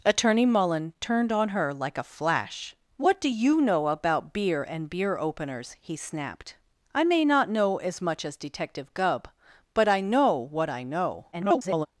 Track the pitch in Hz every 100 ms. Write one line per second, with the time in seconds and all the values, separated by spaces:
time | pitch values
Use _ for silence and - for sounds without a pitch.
0 | 202 214 233 220 247 220 180 160 160 _
1 | - 233 233 214 214 196 147 139 135 139
2 | - - 156 147 98 - - _ _ -
3 | 330 381 285 220 254 320 262 170 151 151
4 | 170 151 151 208 196 151 135 160 151 175
5 | 196 180 156 151 143 127 123 - - 156
6 | - 156 139 85 - - _ _ _ 277
7 | 339 339 294 285 240 214 196 190 180 -
8 | 175 156 156 - 147 - 165 - 131 -
9 | 185 123 - _ _ - _ - 208 196
10 | 196 254 269 147 123 151 160 123 127 160
11 | 170 85 - 170 196 330 180 165 151 _